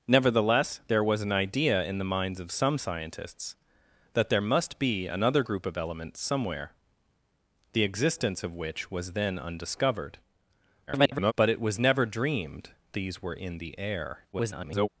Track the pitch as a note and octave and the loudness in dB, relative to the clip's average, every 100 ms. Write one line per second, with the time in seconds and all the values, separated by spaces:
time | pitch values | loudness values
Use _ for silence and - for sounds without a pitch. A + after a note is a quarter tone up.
0 | - C3 C3 A#2 G#2+ A#2+ C#3+ - - A2 | 6 6 6 4 4 4 2 -6 0 2
1 | G#2+ G#2+ G#2 G2 F#2+ B2+ D3+ G2 E2 G2 | 4 2 2 0 0 0 2 2 2 -2
2 | F#2+ F#2+ F#2+ F#2 F2 - - D3+ - E2+ | 0 0 -2 -4 -8 0 0 0 -4 -6
3 | D#2+ - E2 - - - _ _ _ _ | -6 -10 -12 -12 -14 -14 _ _ _ _
4 | _ A#2+ A2 G#2+ G#2 D3 - - C3+ G2+ | _ 0 2 2 4 0 0 -2 -2 0
5 | F2+ F#2 A2+ C#3+ A#2 G2+ F#2 E2+ E2 D#2+ | -2 2 2 2 0 -2 -2 -4 -4 -6
6 | E2 - - C#3 G#2+ D2+ C#2+ _ _ _ | -10 -10 -2 -2 -2 -4 -8 _ _ _
7 | _ _ _ _ _ _ _ A#2 G2+ F#2+ | _ _ _ _ _ _ _ 2 2 2
8 | D#3 - A2 F#2 F2+ E2+ D#2+ - - F2+ | 0 2 -2 -2 -8 -6 -6 -6 -6 -6
9 | F2+ F#2+ G#2 F2+ D2 E2+ E2+ - C3+ A2 | -4 -2 -2 -2 -8 -8 -10 0 0 0
10 | C#2+ - _ _ _ _ _ _ - C#3 | -8 -14 _ _ _ _ _ _ -8 2
11 | C#3 C3+ G2+ - A2 A2+ A2+ G2 B2+ C3+ | 2 4 2 4 4 4 0 2 4 4
12 | A#2 G#2+ C#3 C3+ D#2 - - _ _ G#2 | 0 0 -2 -2 -4 -10 -16 _ _ -6
13 | F#2+ F2+ F#2 E2 F#2 E2+ E2 - G2+ F#2+ | -6 -6 -8 -6 -8 -8 -10 -8 -6 -4
14 | C#2 C2+ _ F#2+ A2+ - E2+ G2+ G#2 _ | -6 -10 _ -4 -4 -4 -6 -2 -2 _